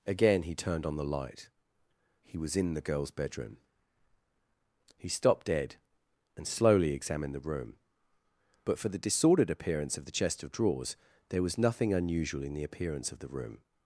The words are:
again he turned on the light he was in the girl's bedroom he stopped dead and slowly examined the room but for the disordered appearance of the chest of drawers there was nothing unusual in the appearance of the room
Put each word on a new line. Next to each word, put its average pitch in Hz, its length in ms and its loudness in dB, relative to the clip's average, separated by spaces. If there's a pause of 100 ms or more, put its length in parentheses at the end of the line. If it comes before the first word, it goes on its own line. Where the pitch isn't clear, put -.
again 98 380 4
he 82 120 -6
turned 80 300 -4
on 76 100 -2
the 73 80 -2
light 71 460 -6 (720)
he - 160 -12
was 80 180 -4
in 90 180 2
the 76 80 -4
girl's 73 300 -2
bedroom 64 460 -8 (1400)
he - 120 -12
stopped - 380 2
dead 73 280 -2 (640)
and 78 100 -8
slowly 98 460 6
examined 71 420 -4
the 69 40 -6
room 67 360 -6 (880)
but - 160 0
for 110 100 -2
the 95 100 -4
disordered 156 500 6
appearance 78 480 -2
of 69 80 -10
the 69 60 -14
chest - 320 -2
of 73 80 -10
drawers 71 440 0 (340)
there 90 140 0
was 87 140 -2
nothing 113 360 2
unusual 82 500 0
in 71 100 -6
the 73 100 -6
appearance 73 480 -6
of 67 80 -16
the - 80 -12
room 58 320 -8 (260)